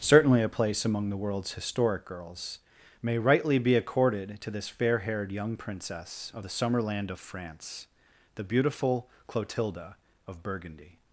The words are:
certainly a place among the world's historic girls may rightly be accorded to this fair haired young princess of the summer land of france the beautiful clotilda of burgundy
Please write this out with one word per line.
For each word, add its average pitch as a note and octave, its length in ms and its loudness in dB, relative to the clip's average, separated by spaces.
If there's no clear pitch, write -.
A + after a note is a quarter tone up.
certainly C3+ 380 8
a A2 80 2
place G#2+ 340 0
among G#2 280 0
the G2 40 -2
world's G2 380 -4
historic A2 520 -2
girls F2 520 -12
may A#2 160 0
rightly C#3 400 6
be B2 160 6
accorded G#2+ 680 2
to - 80 -8
this G#2 180 -6
fair A#2 300 0
haired G#2 340 -4
young G#2 240 -4
princess - 800 -10
of A2 100 -10
the F#2+ 80 -10
summer A#2+ 320 0
land G2+ 300 -4
of F#2+ 80 -8
france - 680 -14
the G#2 80 -6
beautiful B2+ 640 0
clotilda G2 680 -4
of F2+ 160 -12
burgundy E2+ 580 -10